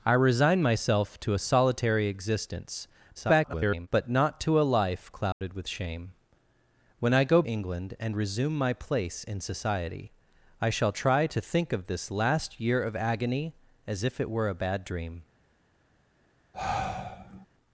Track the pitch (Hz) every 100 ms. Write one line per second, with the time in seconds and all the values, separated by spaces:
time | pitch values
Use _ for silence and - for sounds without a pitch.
0 | 113 127 131 120 147 185 139 110 - 104
1 | 104 - - 101 - 131 127 123 117 110
2 | 104 98 95 107 - 90 92 - - _
3 | - - - 156 156 160 104 87 87 110
4 | 117 127 147 - 160 156 143 120 95 90
5 | - - 98 - 95 98 - - 87 82
6 | 87 - _ _ _ _ _ _ _ _
7 | 120 127 135 165 143 110 92 87 92 -
8 | 113 104 104 101 143 156 127 123 - 135
9 | 87 - - 101 - 98 110 101 85 92
10 | 98 _ _ _ _ _ 113 - 107 -
11 | 135 135 160 117 - 170 170 107 90 90
12 | - 98 113 156 - - 113 123 107 104
13 | 113 113 120 131 160 - _ _ - 101
14 | 120 - 127 113 107 90 92 98 92 87
15 | 82 85 - _ _ _ _ _ _ _
16 | _ _ _ _ _ - - - - -
17 | - - - - - _ _